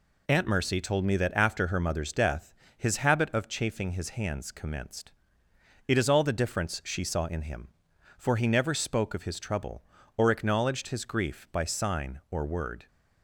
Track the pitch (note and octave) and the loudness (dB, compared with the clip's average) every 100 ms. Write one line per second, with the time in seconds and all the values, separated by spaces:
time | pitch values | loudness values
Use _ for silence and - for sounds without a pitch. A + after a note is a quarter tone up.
0 | _ _ - D3 - G2 - F#2 - G2 | _ _ 0 2 4 0 2 -2 0 0
1 | F#2+ G2 F2+ G#2+ G#2+ - F2+ F#2 E2+ D#2 | 2 2 2 4 2 2 0 2 0 0
2 | D2 - G#2 D2+ - _ - _ A#2+ - | -2 2 2 0 -8 _ -20 _ -2 0
3 | C#3+ D#3 D#3 A2 - - A2+ - F#2+ F2+ | 2 2 2 0 -2 -4 -4 -2 -4 -4
4 | D#2+ - G2+ C#2+ - - D#2 D2 - - | -6 -4 -4 -4 -8 -10 -8 -6 -8 -14
5 | - _ _ _ _ _ _ - - B2+ | -18 _ _ _ _ _ _ -14 2 4
6 | C3 C#3+ D3 A2+ A#2+ - E2+ - - - | 6 6 4 0 0 0 -4 -6 -8 -6
7 | F2 F#2 E2 D#2+ D2+ B1 - _ _ _ | -2 -2 -2 -4 -6 -8 -12 _ _ _
8 | - - - A#2 A#2 A#2 C#3 D3 - A#2 | -20 -4 0 2 4 4 2 -2 0 0
9 | G#2 G2 - - - G#2 B1 A1+ _ - | 0 -2 -6 -8 -4 -4 -4 -12 _ -20
10 | - - A#2 A2 G#2+ G#2+ B2+ C3+ - B2 | -10 2 4 4 2 2 2 -2 -6 -8
11 | - A2+ E2 - - F2 D#2+ - G#2+ E2 | -4 -2 -2 -4 -4 -2 -2 -2 0 -2
12 | C2+ C2 _ F2 D2 F2 C2 B1 - _ | -4 -10 _ -4 -2 -2 -4 -8 -16 _
13 | _ _ | _ _